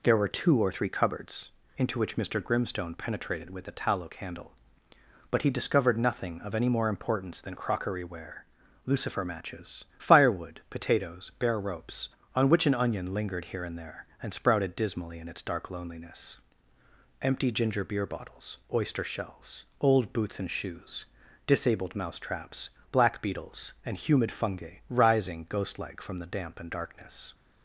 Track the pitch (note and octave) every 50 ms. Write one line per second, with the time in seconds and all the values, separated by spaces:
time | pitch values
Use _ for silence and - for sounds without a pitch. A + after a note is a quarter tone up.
0 | - B2 A2+ G#2+ G#2 G2 - - - F3 D3 A#2 G#2 F#2+ - - G#2+ G2 - -
1 | A#2+ - - D#2+ - - - - - - - _ _ _ _ - C3 - - A#2+
2 | A2 - - - G#2 - - G#2+ - - A#2+ A#2+ A#2+ - - - F2+ E2+ E2+ -
3 | - - A2 - - - F#2 D#2+ - - F#2 F#2 - - - - - A2+ G#2 F#2
4 | F2 E2 - - G2 F#2 F2 - - - - _ _ _ _ _ _ _ - _
5 | _ - - - - _ - A2 - C#3+ B2 B2 - - - C#3+ B2 B2+ A2 A2+
6 | A#2 B2 B2 - - F2+ E2 E2+ - G#2 G2+ A2 A#2+ B2+ A#2+ A#2 A2+ A2 G#2 -
7 | - - A2+ G2+ F#2+ F#2 E2+ - - G2 F2 - - - G#2+ - - G#2 F#2+ F2+
8 | F2 F2 F2 E2 D#2+ E2 - - - _ _ _ _ _ _ _ _ B2 C#3 C3+
9 | - - - - F#2 F2+ E2+ D#2+ - - - E2+ F2+ - - - - _ _ _
10 | - - E3+ D3 C#3+ B2+ G2+ F2 E2 D#2+ - - - _ - - - - A#2+ G#2+
11 | F#2 E2 E2+ F2+ - - - _ B2 A#2 A2+ G#2+ G2 G2+ F2+ D#2+ - - - -
12 | - - _ _ _ _ _ C3+ C3+ C3+ D#3+ D#3 - D3+ C3 A#2+ B2 A#2+ A2 G2
13 | F2+ F#2 F#2+ G#2 G#2+ G2+ F#2 F2+ E2 - - F#2 F2+ F2 E2+ E2+ E2 D#2+ - -
14 | - _ _ _ - G#2+ - - - B2 A2+ G#2 G2 F2+ - - A2+ G2+ - F#2
15 | E2+ E2+ E2+ E2 E2 E2 D2+ - - - F2 E2+ - - F#2 F2 F2 E2 E2 E2
16 | E2 E2+ - - - - - - _ _ _ _ _ _ _ _ _ _ _ _
17 | _ _ _ _ - C3+ C3+ - - B2+ G#2+ G#2 A#2 A2+ G2+ G#2 F#2+ - G#2 G2+
18 | G2+ - D#2+ - - - - - - - - - _ _ - A#2 G#2 - - -
19 | F2+ - - - F2+ - - - - - - - - _ _ _ - C#3 C3+ C3+
20 | A#2 G2 - A#2+ G#2+ G2+ - - G2 F2 - - - F#2+ E2+ E2 - - - -
21 | - _ _ _ - - - _ _ - C#3+ - - B2+ A2+ F#2 F#2 E2+ - G#2
22 | F#2 E2+ - - - - F#2+ E2 C#2+ - - - - - _ _ _ _ - C3
23 | A#2+ A2+ - - - G2+ F#2 F2 D#2+ E2 - - - - - - - B2 G#2 -
24 | - - D3+ C3+ A#2 G#2+ - - A#2+ G#2 F#2+ F2+ E2+ D#2+ - - - - B2 A#2+
25 | A#2+ A2+ A2+ A2+ F#2+ F#2+ E2+ E2 E2 _ - G#2 G2 - - - F2 D2+ D2 -
26 | - - F#2+ F2+ E2 E2+ - G2 F2+ D#2+ - - F2 E2+ F2+ F2 E2+ - - -
27 | - - - - - - - _ _ _ _ _